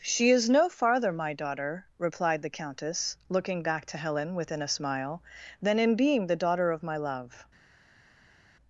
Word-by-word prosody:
"She 240 +1 +5
is 245 -2 +5
no 300 +7 +7
farther 240 - +2
my 160 -3 -4
daughter," 145 +4 -6
replied 165 -2 0
the 155 - -6
Countess, 150 +3 -4
looking 185 -1 -1
back 160 -1 -2
to 165 - -9
Helen 150 +2 -3
within 160 -3 -4
a 145 - +1
smile, 140 +2 -4 0.4
"than 210 +3 +2
in 230 0 +5
being 265 -3 +3
the 175 -1 -1
daughter 175 -1 +2
of 160 -1 -4
my 155 -2 -5
love. 130 -5 -7
165 Hz, 165 wpm, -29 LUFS, 150-195 Hz, 0.4 s, no